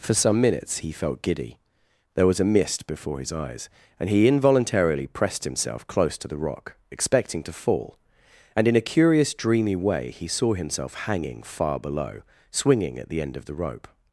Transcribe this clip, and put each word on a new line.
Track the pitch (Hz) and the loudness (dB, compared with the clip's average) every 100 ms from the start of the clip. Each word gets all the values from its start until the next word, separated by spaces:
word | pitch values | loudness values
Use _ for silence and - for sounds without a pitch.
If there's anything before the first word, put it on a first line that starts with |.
For | - | 0
some | 117 113 107 | 2 4 4
minutes | 123 85 - - | 4 2 -6 -8
he | 78 | -8
felt | 78 80 64 | -4 -4 -2
giddy; | 92 78 58 - _ _ _ _ _ | -2 -4 -6 -12 _ _ _ _ _
there | - | 2
was | 92 92 | 4 4
a | |
mist | 98 107 80 - - | 4 4 2 -4 -8
before | 76 80 69 | -8 -6 -8
his | 65 | -6
eyes, | 80 69 60 - _ _ _ | -6 -8 -10 -16 _ _ _
and | 95 | 0
he | 101 113 | 6 6
involuntarily | 143 135 135 117 104 85 71 | 6 4 4 2 2 2 0
pressed | 69 - 101 - | -6 -2 -2 -2
himself | 76 65 - 58 | -6 -4 -6 -6
close | - - 80 - | -4 0 0 -2
to | - | -10
the | 73 | -6
rock, | 76 - - - _ | -6 -6 -14 -20 _
expecting | - - 131 - 82 | -6 2 2 0 -8
to | 76 | -8
fall, | 80 - 80 - _ _ _ _ - _ | -4 -2 -2 -4 _ _ _ _ -20 _
and | - | 2
in | 110 117 | 4 4
a | 113 | 2
curious, | 160 165 156 143 | 2 4 4 2
dreamy | - 113 113 107 | 0 2 2 2
way | 95 98 82 62 | 0 0 0 -4
he | - 85 | -8 -8
saw | - 120 | -2 0
himself | 95 78 - 65 | 0 -4 -6 -8
hanging | - - 98 71 57 | -8 -4 -2 -4 -10
far | - - 80 67 | -16 -4 -2 -2
below, | 71 73 62 52 - _ _ | -4 -4 -6 -10 -18 _ _
swinging | - 135 123 82 62 | -2 2 4 2 -6
at | - | -6
the | 80 | -4
end | 73 | -4
of | 64 | -8
the | 60 | -10
rope. | 73 82 57 - _ _ | -6 -6 -8 -18 _ _